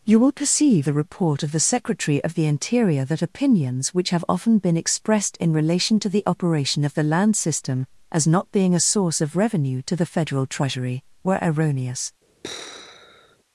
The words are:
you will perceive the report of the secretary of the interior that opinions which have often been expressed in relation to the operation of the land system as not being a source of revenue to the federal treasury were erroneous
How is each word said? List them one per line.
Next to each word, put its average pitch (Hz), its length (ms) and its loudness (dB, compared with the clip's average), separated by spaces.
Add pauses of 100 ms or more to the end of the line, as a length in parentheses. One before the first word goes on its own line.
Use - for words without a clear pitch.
you 220 160 4
will 262 120 4
perceive 262 560 2
the 151 80 0
report 147 500 -2
of 151 120 -4
the 160 80 0
secretary - 640 0
of 165 100 -6
the 160 120 2
interior 156 580 2
that 156 180 -2
opinions 156 720 0
which 180 140 0
have 175 180 -2
often 208 320 2
been 175 160 2
expressed - 640 -2
in 165 160 0
relation 170 480 2
to 208 80 -4
the 196 180 0
operation 160 560 0
of 147 120 -2
the 160 80 0
land 185 340 2
system 131 500 -4 (240)
as 151 160 0
not 175 240 2
being 185 240 2
a 165 60 2
source 180 400 0
of 156 160 -2
revenue 147 460 -2
to - 120 -4
the 165 140 -2
federal 139 380 -2
treasury 127 580 -6 (180)
were 185 200 -2
erroneous 147 720 -2 (1400)